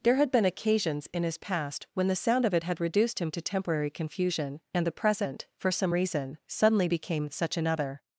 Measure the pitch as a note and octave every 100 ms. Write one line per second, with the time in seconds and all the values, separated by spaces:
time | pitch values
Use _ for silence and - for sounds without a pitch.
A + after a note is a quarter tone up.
0 | A#3 C4 C#4+ A#3+ F#3+ - A3 A3 F3 D3
1 | - F3 E3+ D#3+ - F3+ D3 - - -
2 | F#3 F#3 - B3+ A#3+ F3 E3 F3 E3+ G3
3 | A#3 - D#3+ E3 - G3 F#3+ D#3 D3 -
4 | D#3 - F3+ E3+ C#3+ D3 _ F3+ E3+ -
5 | G#3+ G#3+ E3 - - _ F#3+ - F3+ F3
6 | F#3 D3+ C3+ C#3+ _ - A3 A3 F3 D#3+
7 | - D#3 D3 - E3 - D#3+ D#3+ C#3 C#3+
8 | _